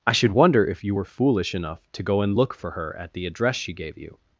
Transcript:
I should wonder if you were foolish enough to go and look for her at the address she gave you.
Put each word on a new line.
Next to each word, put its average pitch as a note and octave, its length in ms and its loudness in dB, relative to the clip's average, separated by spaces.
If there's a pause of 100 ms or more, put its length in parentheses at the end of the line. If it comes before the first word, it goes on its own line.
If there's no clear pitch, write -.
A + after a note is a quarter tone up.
I A#2 80 2
should A#2 180 2
wonder B2+ 360 6
if F2+ 180 -4
you G2+ 120 -2
were G2 120 -2
foolish A#2 500 0
enough E2 240 -6 (140)
to G#2 100 -10
go G2+ 180 2
and G2+ 160 0
look C3 180 2
for - 180 -10
her E2 280 -8
at F2 140 -14
the F2+ 120 -8
address A2+ 300 -2
she - 180 -10
gave D#2+ 240 -10
you. D#2+ 200 -16 (220)